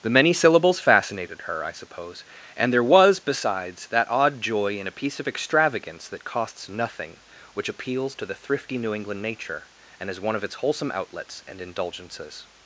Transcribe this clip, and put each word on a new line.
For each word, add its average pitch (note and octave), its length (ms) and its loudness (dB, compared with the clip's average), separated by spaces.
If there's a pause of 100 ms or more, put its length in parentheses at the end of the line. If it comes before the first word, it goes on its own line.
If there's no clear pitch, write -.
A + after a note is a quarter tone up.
The A2+ 60 -2
many C#3 240 6
syllables E3+ 460 6
fascinated F#2+ 640 2
her, D#2+ 200 -6
I D#2+ 80 -6
suppose, E2+ 540 -14 (300)
and B2 180 2
there B2 100 2
was, F#3 360 8
besides, F#2+ 720 -4
that A#2 200 0
odd C3+ 320 2
joy G#2 380 -2
in F#2+ 80 -8
a F#2 100 -10
piece C#3 220 -4
of C#3 80 -6
extravagance B2 800 0
that F2+ 160 -12
costs - 440 -6
nothing, G2 520 -6 (340)
which - 160 -4
appeals C3 460 -6
to - 100 -8
the G2 100 -8
thrifty C3+ 440 -4
New A2 160 -2
England G2+ 260 -8
nature, G#2+ 460 -8 (320)
and F#2+ 100 -8
is F#2 100 -8
one G#2+ 160 0
of G2+ 80 -2
its G2+ 120 -8
wholesome D3 360 -2
outlets - 540 -8
and F#2+ 160 -14
indulgences. F2 880 -10 (180)